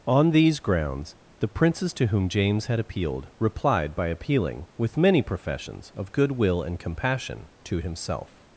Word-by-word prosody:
On 145 +6 +6
these 160 -1 +6
grounds, 75 - -2 0.3
the - - 0
princes 165 +2 +1
to 130 - +1
whom 100 -4 +1
James 100 +3 +1
had 115 -2 -1
appealed 80 - -4
replied 75 0 +1
by 90 - -1
appealing, 105 - -2
with 115 -1 -2
many 175 -2 +6
professions - - -8
of 100 -1 -9
good 140 0 +3
will 95 -9 +1
and 85 +1 -6
compassion, 120 +10 -4 0.2
to - - -3
himself. 85 -1 -7
105 Hz, 160 wpm, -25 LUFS, 85-140 Hz, 0.3 s, On